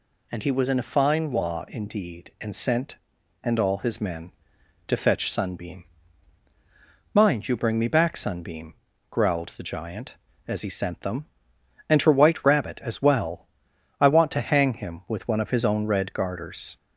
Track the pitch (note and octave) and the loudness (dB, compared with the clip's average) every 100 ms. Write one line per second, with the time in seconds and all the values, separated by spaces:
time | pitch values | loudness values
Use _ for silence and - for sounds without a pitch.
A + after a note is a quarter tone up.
0 | _ _ _ A2+ C#3+ C3 C3 C3 - D3 | _ _ _ -4 -2 0 0 0 0 2
1 | C#3 D#3 D#3 A2+ E2+ E2 E2+ B2 G#2 G#2+ | 2 2 0 -2 -2 -4 -6 -8 -6 -6
2 | F2 E2+ - _ A2 F#2+ - A#2+ C3 - | -8 -12 -18 _ -8 -2 0 0 -4 -14
3 | _ _ _ _ A#2+ A2+ G2 G2 B2 A2 | _ _ _ _ -2 2 2 0 -4 -4
4 | G2+ E2 E2+ _ _ _ _ _ - B2 | -6 -6 -14 _ _ _ _ _ -4 0
5 | - F#2+ - - F#2 F2+ F2 F2 - _ | 2 2 0 -2 -4 -6 -12 -14 -20 _
6 | _ _ _ _ _ _ _ _ _ _ | _ _ _ _ _ _ _ _ _ _
7 | _ G#3 G#3+ A#2 - A#2+ A2+ A2+ A2+ D#3 | _ 4 4 2 -2 0 0 0 2 2
8 | E3+ - - F2 E2+ D#2+ D#2+ - _ _ | 2 0 -2 -4 -8 -10 -12 -18 _ _
9 | _ - G2+ E2+ E2+ - F2+ E2+ E2 F2+ | _ 0 2 0 -6 -10 -8 -8 -8 -10
10 | D#2 - _ _ - G2+ G#2 - F#2+ E2+ | -12 -16 _ _ -6 -4 -2 -2 -2 -4
11 | G2 A#2 D3+ _ _ _ _ _ - D#3 | -4 -6 -8 _ _ _ _ _ 2 4
12 | D#3+ C3+ D3+ E3 C#3 D3 - E2 B2 - | 6 6 4 6 2 2 -2 -8 -6 2
13 | C#3+ C3 E2 F2 _ _ _ _ _ _ | 4 4 -2 -8 _ _ _ _ _ _
14 | C#3+ D#3 D3+ C3+ - C#3+ C#3 A2+ F#2+ E2+ | 6 6 4 -2 0 2 2 0 -8 -8
15 | - A2 - A2 G#2+ B2 G#2+ G#2 G#2+ G2 | -6 -4 -2 -2 0 2 2 0 0 0
16 | G2 - F#2 F2 E2+ - - - _ | 0 -4 -4 -4 -10 -6 -6 -8 _